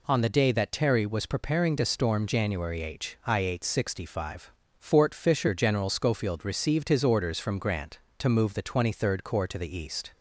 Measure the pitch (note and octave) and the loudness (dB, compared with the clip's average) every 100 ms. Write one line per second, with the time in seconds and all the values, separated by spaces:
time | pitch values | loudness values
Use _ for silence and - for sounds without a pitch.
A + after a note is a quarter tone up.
0 | - C3 A2+ C#3+ C3+ A2+ G2+ - D3+ A#2+ | 0 2 4 4 4 2 -2 0 2 2
1 | G#2 A2 - C3+ - D#3+ E3+ C#3 B2 - | 2 -2 -2 -6 -2 0 0 0 -2 0
2 | A#2+ G#2+ G#2 A#2+ G#2 F#2+ E2+ E2 D#2+ D2 | 2 2 0 0 0 0 -2 -4 -6 -8
3 | - - - G#2+ F#2 F2+ - - - - | -12 -10 -2 0 0 -2 -4 -2 -4 -6
4 | E2+ F2+ D#2 - - _ _ _ - D#3 | -8 -8 -8 -10 -18 _ _ _ 4 4
5 | D3+ - E3+ D#3 A#2 F#2 A2+ G#2 G2 - | 4 2 0 2 0 2 2 2 -2 0
6 | B2 A2+ G#2 E2+ G2+ F#2 - D#3 - C#3 | 0 0 -2 -4 -4 -2 0 0 2 2
7 | C3 A2 F2 E2 - G2 G#2+ E2 D2 - | 4 2 0 -4 -4 -2 -2 -4 -6 -16
8 | _ _ B2+ A2+ A2 G2+ - B2+ A#2 - | _ _ 2 2 2 -2 -4 0 0 0
9 | G#2 F#2+ - G#2+ F#2 F2 E2+ F2 D2+ - | -2 -2 -2 -2 -2 -4 -6 -6 -6 -8
10 | - _ | -10 _